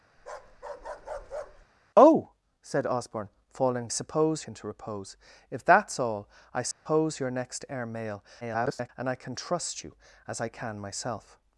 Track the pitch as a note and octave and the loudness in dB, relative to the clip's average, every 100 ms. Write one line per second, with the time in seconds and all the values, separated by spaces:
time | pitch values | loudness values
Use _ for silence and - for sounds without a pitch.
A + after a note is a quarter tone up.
0 | _ - B4+ - - - - - - - | _ -20 -16 -16 -18 -18 -14 -12 -12 -14
1 | - - - - - - - _ _ - | -10 -10 -8 -10 -10 -18 -20 _ _ 10
2 | C#4+ C#4 - _ _ _ - D3 A#2 B2 | 10 10 0 _ _ _ -4 -2 0 -2
3 | - A#2 G2 _ _ - C3 B2 A#2 - | -4 -8 -10 _ _ 0 2 2 -4 -6
4 | C3+ D#3 D#3 D#3 - G#2+ G#2+ - - G#2 | -4 0 2 0 -6 -10 -12 -10 -8 -8
5 | F#2+ - - - _ C3 - F#3+ - - | -10 -18 -20 -20 _ -2 6 6 6 -2
6 | B2 G#2 G2+ - - C3 A#2+ - - D#3 | -2 -2 -10 -20 -8 -6 -6 -8 2 2
7 | D#3+ - C3 B2+ B2 - - C3+ A#2 A2+ | 2 -2 -4 -4 -6 -10 -10 -8 -6 -6
8 | A2 G2+ - - A#2 A2+ B2 - A#2+ - | -8 -8 -14 -12 -4 -2 -2 -4 -10 -6
9 | C3 B2+ - A#2+ - F3 - - D#2 - | -4 -4 -8 -10 -4 -4 -4 -8 -12 -18
10 | - - - A2 A#2 - A#2+ G#2 G2+ - | -20 -18 -10 -6 -6 -6 -8 -8 -8 -6
11 | C3 G#2+ - - _ | -6 -6 -10 -20 _